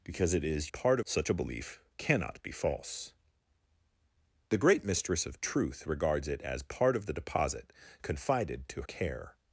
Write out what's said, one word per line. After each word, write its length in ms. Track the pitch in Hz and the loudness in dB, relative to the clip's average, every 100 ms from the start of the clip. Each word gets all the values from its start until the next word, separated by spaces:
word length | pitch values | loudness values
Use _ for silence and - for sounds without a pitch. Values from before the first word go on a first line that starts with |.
Because 300 | - 73 90 | -8 0 4
it 100 | 87 | 4
is 280 | 73 78 76 | 2 -2 -2
part, 340 | - 127 131 | 0 2 2
such 240 | 110 - 71 | 2 -2 0
a 60 | |
belief 480 | 87 64 58 - - _ - | 0 -2 -6 -10 -14 _ -6
cannot 460 | - 127 69 - | 2 2 2 -8
be 80 | - | -12
false. 640 | - 80 67 - - - _ _ _ _ _ _ _ _ _ _ _ _ _ _ | -2 0 0 -6 -12 -12 _ _ _ _ _ _ _ _ _ _ _ _ _ _
The 80 | 104 | 4
great 280 | 151 202 | 6 6
Mistress 420 | 101 90 - 87 - | 2 -2 0 -2 -2
of 140 | - | -6
truth 460 | - 151 85 - - | -2 0 0 -4 -6
regards 420 | 73 80 76 69 | 0 2 2 0
it 120 | 69 | -4
as 200 | 67 65 | -4 -6
part 340 | 71 - 127 120 | -6 2 4 4
of 100 | 101 | -2
the 60 | |
deposit 600 | - - - 69 60 - - - - | -6 -2 0 0 -2 -12 -20 -20 -10
confided 680 | - 76 - 127 85 64 65 | -4 -2 2 2 0 -4 -8
to 140 | - | -10
care. 540 | - - 85 60 50 _ _ | -10 -4 -4 -4 -10 _ _